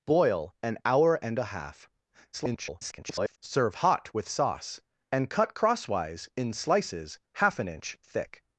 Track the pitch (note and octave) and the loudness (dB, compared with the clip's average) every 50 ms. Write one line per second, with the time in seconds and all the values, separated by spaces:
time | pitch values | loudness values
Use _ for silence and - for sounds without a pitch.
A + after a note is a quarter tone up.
0 | _ - D3+ F3 E3+ B2 G2 E2+ D#2 F2+ _ _ - A#2 A2 - _ A2+ B2+ C#3 | _ 4 4 6 6 6 4 2 -2 -8 _ _ -4 -4 -4 0 _ 4 6 6
1 | D#3+ E3 E3 - - A2+ A2+ B2 A#2 G2 G2 F2+ D2 C#2+ - - - _ _ _ | 6 6 4 2 0 -4 -2 -2 -4 -4 -6 -8 -8 -10 -12 -16 -20 _ _ _
2 | _ _ _ - - _ - - - B2 A#2 - - - D2 - - - - - | _ _ _ -20 -20 _ -8 -4 -2 -2 -2 -4 -6 -10 -10 -10 -12 -14 -12 -10
3 | - - - - G3 - _ _ - - - C#3 B2 G#2+ - - - F3 D#3+ - | -12 -8 -2 -2 -2 -2 _ _ -16 -2 0 2 2 2 0 2 2 2 2 2
4 | - - - A2 G2+ - - - C#3+ A#2+ D2 - - - - - _ _ _ _ | -2 -6 -6 -6 -4 -4 -2 0 0 0 0 -4 -8 -14 -14 -14 _ _ _ _
5 | _ _ - C3+ C3+ B2+ - G#3 A3 - _ - A3 A3 A#3+ A3+ - - G2+ F#2 | _ _ -2 -2 0 0 2 0 0 0 _ 2 2 2 2 0 -2 -2 -2 -2
6 | D#2+ D#2 E2+ F2 - - _ - B2+ A#2 A2 - - D3 F3 G#3 - - F#2+ E2 | -2 -4 -6 -10 -12 -10 _ -4 -4 -4 -4 -4 0 2 2 2 2 -2 -8 -8
7 | D#2 D2+ - _ _ _ _ - G3+ G3+ - - A2 F2+ D#2+ D#2 - - - _ | -8 -10 -14 _ _ _ _ 2 2 2 2 0 -4 -4 -6 -8 -10 -12 -14 _
8 | _ _ - A2 - - - - _ _ _ | _ _ -4 -4 -4 -4 -12 -20 _ _ _